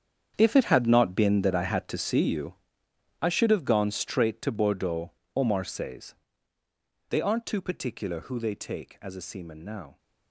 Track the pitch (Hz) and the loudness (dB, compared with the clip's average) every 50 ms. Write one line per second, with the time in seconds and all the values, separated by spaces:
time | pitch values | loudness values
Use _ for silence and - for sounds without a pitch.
0 | _ _ _ _ _ _ _ - 220 220 - 277 - - 170 127 120 117 117 120 | _ _ _ _ _ _ _ 4 4 6 6 4 4 6 4 4 6 6 6 6
1 | 117 92 92 117 107 101 104 101 95 98 90 90 92 90 - 95 - - - 90 | 6 4 2 2 2 4 4 2 2 2 0 0 0 0 -2 -4 -4 -4 -8 -8
2 | - - - 135 180 151 90 76 71 - - _ _ _ _ _ _ _ _ _ | -6 -2 -2 0 0 0 -2 -2 -4 -8 -10 _ _ _ _ _ _ _ _ _
3 | _ _ _ _ - 175 - - 233 214 214 185 143 123 113 107 104 104 - - | _ _ _ _ -2 -2 0 2 2 2 2 0 2 2 2 4 2 0 -2 -4
4 | - - - 135 117 110 - _ - 139 117 101 107 104 101 92 98 90 82 82 | -8 -4 0 2 2 2 0 _ -6 -4 0 2 2 2 2 0 -2 -2 -2 -4
5 | 85 82 _ _ _ _ _ 135 131 117 104 95 92 - - - 76 65 64 - | -6 -8 _ _ _ _ _ -2 0 2 0 0 -2 -4 -6 -8 -8 -8 -8 -14
6 | - - _ _ _ _ _ _ _ _ _ _ _ _ _ _ _ _ _ _ | -18 -20 _ _ _ _ _ _ _ _ _ _ _ _ _ _ _ _ _ _
7 | _ _ - 147 - 196 220 233 _ - - 196 - - 180 _ - 85 - - | _ _ -2 -2 0 0 -2 -2 _ -4 -6 -4 -4 -6 -8 _ -6 -8 -6 -4
8 | 110 92 87 80 - - 123 120 113 110 104 _ - - 101 82 69 _ - _ | -6 -4 -4 -6 -6 -6 -6 -4 -2 -4 -4 _ -6 -8 -8 -8 -8 _ -18 _
9 | - 98 92 92 - - - 98 87 82 78 78 80 101 110 101 80 69 69 _ | -12 -10 -10 -10 -12 -10 -10 -10 -10 -10 -12 -12 -10 -10 -10 -10 -12 -14 -18 _
10 | _ _ _ _ _ _ | _ _ _ _ _ _